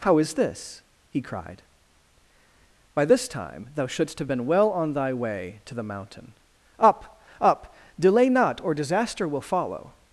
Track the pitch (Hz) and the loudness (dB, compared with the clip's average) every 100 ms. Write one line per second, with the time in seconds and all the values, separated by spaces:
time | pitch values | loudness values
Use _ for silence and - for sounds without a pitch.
0 | 202 160 156 - 190 - - - _ _ | 6 4 4 0 -2 -2 -16 -18 _ _
1 | _ 143 120 98 85 90 _ _ _ _ | _ -6 -6 -10 -12 -18 _ _ _ _
2 | _ _ _ _ _ _ _ _ _ - | _ _ _ _ _ _ _ _ _ -2
3 | 151 247 - 139 85 69 117 151 127 - | 4 4 2 -8 -10 -12 -10 -6 -4 -2
4 | 156 - 143 131 123 175 214 185 160 143 | -4 -4 -4 -4 2 2 2 0 -2 -2
5 | 135 127 117 101 90 107 - 120 107 101 | -2 -2 -4 -4 -8 -12 -12 -10 -8 -10
6 | 98 - - _ _ _ _ - 110 - | -12 -18 -20 _ _ _ _ 4 4 4
7 | - - - - 214 151 - - - - | -10 -20 -20 2 2 2 -6 -20 -20 2
8 | 180 214 262 254 196 117 165 147 139 185 | 4 6 4 4 2 0 -4 -4 -2 -2
9 | 233 - 175 143 - 185 123 87 143 - | -2 -4 -4 -4 -2 -4 -4 -8 -12 -20
10 | _ | _